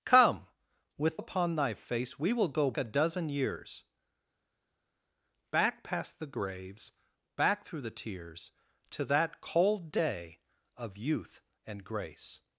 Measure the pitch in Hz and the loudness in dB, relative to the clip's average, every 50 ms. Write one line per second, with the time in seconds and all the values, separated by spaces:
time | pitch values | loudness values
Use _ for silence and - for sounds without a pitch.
0 | _ - - 254 240 175 110 87 90 _ _ _ _ _ _ _ _ _ _ - | _ 8 8 8 8 8 4 0 -8 _ _ _ _ _ _ _ _ _ _ 0
1 | 147 160 - - - - - 185 175 170 170 156 143 123 104 - - - 123 117 | 0 0 0 -2 -12 -4 -2 0 0 0 2 0 0 0 -2 -6 -6 -4 -2 -2
2 | 123 120 - - 143 196 240 240 208 156 135 156 147 139 123 151 135 113 104 143 | -2 -4 -4 -2 0 0 2 2 0 2 2 2 2 2 2 -2 -4 0 2 2
3 | 156 165 160 185 165 151 143 139 135 110 90 - - - - - _ _ _ _ | 2 2 0 -2 -4 -2 0 0 0 0 -2 -4 -10 -14 -14 -16 _ _ _ _
4 | _ _ _ _ _ _ _ _ _ _ _ _ _ _ _ _ _ _ _ _ | _ _ _ _ _ _ _ _ _ _ _ _ _ _ _ _ _ _ _ _
5 | _ _ _ _ _ _ _ _ _ _ - 156 185 233 233 - _ - 180 175 | _ _ _ _ _ _ _ _ _ _ 2 2 2 2 -2 -6 _ -6 -6 -6
6 | 175 - - _ 160 143 - 120 101 95 92 92 95 92 98 - - - _ _ | -6 -8 -10 _ -12 -6 -2 -2 -2 -2 -4 -6 -10 -12 -12 -14 -16 -18 _ _
7 | _ _ _ _ _ _ _ - 147 175 208 - - - - 151 123 113 - - | _ _ _ _ _ _ _ 2 2 2 2 0 -4 -10 -8 -6 -6 -6 -8 -6
8 | - 113 95 90 85 85 80 76 - - _ _ _ _ _ _ _ _ - - | -8 -6 -6 -6 -8 -12 -12 -14 -16 -16 _ _ _ _ _ _ _ _ -6 -4
9 | 139 120 139 151 165 156 - _ - - - 165 180 202 214 202 170 156 - 180 | 0 2 2 2 2 0 -4 _ -16 0 2 4 4 4 2 0 -6 -4 -2 0
10 | 165 139 104 87 87 85 - _ _ _ _ _ _ _ _ - 120 104 92 101 | 0 0 0 -2 -6 -10 -14 _ _ _ _ _ _ _ _ -8 -8 -8 -8 -4
11 | 110 147 156 113 87 - - - _ _ _ _ _ - 104 101 92 - 110 104 | -2 0 0 -2 -2 -8 -16 -20 _ _ _ _ _ -10 -10 -10 -8 -6 -6 -6
12 | 92 80 - - - - - - _ _ _ | -6 -6 -10 -14 -14 -14 -14 -16 _ _ _